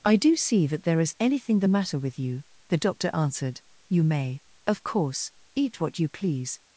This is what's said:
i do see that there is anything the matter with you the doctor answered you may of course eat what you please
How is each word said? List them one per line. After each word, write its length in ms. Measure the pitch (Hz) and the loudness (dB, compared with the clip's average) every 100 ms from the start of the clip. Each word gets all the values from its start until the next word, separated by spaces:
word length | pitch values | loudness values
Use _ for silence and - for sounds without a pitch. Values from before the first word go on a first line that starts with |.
i 120 | 208 | 4
do 200 | 214 302 | 4 4
see 300 | 320 - 220 | 2 2 2
that 180 | 147 151 | 2 0
there 160 | 175 165 | 0 0
is 160 | 160 - | 0 0
anything 400 | 240 277 - 208 | 0 0 0 2
the 80 | 190 | 4
matter 320 | 196 190 143 | 2 0 -4
with 200 | 135 135 | -4 -4
you 240 | 127 123 - - _ | -6 -6 -10 -20 _
the 100 | 160 | 0
doctor 320 | 202 - 180 | 0 -2 -2
answered 480 | 165 147 - 131 127 _ - _ | 0 -2 -2 -6 -8 _ -20 _
you 140 | 175 | 2
may 380 | 156 151 131 131 _ - - | 2 2 -2 -6 _ -6 -2
of 160 | 208 | -2
course 480 | - 214 143 131 - - - - | -2 -2 -2 -4 -10 -14 -8 -4
eat 260 | 277 - | -4 -2
what 180 | 165 - | -6 -2
you 100 | 156 | -4
please 520 | - 190 135 127 - _ | -2 -2 -2 -6 -12 _